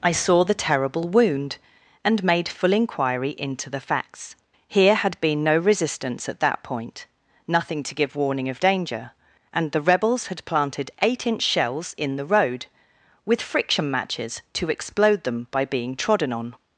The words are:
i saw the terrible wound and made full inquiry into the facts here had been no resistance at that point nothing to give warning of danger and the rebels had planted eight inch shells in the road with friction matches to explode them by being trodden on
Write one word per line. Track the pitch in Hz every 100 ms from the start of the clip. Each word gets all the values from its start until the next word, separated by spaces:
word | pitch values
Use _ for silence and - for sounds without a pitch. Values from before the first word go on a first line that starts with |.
i | 175
saw | 160 - 175
the | 180
terrible | 208 - 139 135 165 170
wound | 208 220 139 139 - _ _ _ _
and | - 220
made | 180 175 170
full | - 185
inquiry | 202 233 - 131 127 135 -
into | 143 131 139
the | 135
facts | - 143 - - - - _ _ _
here | 202 190
had | 208 196 -
been | 160 151
no | 156 160
resistance | 180 208 156 - 131 123 -
at | -
that | 147 -
point | - 123 117 - - _ _ _ -
nothing | 170 - 156
to | 135
give | 143 139
warning | 143 139 135 131
of | 127
danger | 185 190 175 113 120 _ _ _ _
and | 170 160
the | 156
rebels | 147 185 220 247 -
had | 175
planted | - 160 143 139 135 -
eight | 220 247 240
inch | 226
shells | - 175 123 139 175 -
in | 147
the | 135 147
road | 208 143 123 - _ _ _ _ _
with | - 233
friction | - 302 - - 147
matches | 131 - - 113 - _
to | - -
explode | - - - 214 208
them | - 120 120
by | 135
being | 131 131 120 131
trodden | - 214 143
on | 117 117 120 _